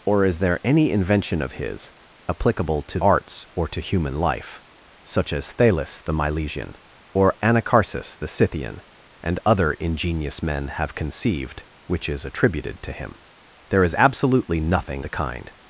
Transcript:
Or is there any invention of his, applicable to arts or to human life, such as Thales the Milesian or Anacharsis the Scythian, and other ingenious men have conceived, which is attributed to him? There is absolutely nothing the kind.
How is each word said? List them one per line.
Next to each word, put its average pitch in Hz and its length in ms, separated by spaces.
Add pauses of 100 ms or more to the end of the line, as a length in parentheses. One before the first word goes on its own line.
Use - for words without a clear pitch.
Or 101 200
is 87 140
there 90 240
any 147 280
invention 95 500
of 65 120
his, 52 380 (380)
applicable 80 540
to - 160
arts - 560
or 82 140
to - 120
human 78 360
life, 76 460 (420)
such - 280
as 71 200
Thales 92 520
the 82 100
Milesian 76 600 (400)
or 95 280
Anacharsis 113 760
the 76 100
Scythian, 73 540 (420)
and 87 220
other 92 280
ingenious 82 680
men 71 260
have 76 260
conceived, 73 680 (220)
which 87 240
is 71 160
attributed 76 560
to - 100
him? - 300 (480)
There 95 140
is 90 160
absolutely 127 600
nothing 78 460
the 73 80
kind. 60 420 (180)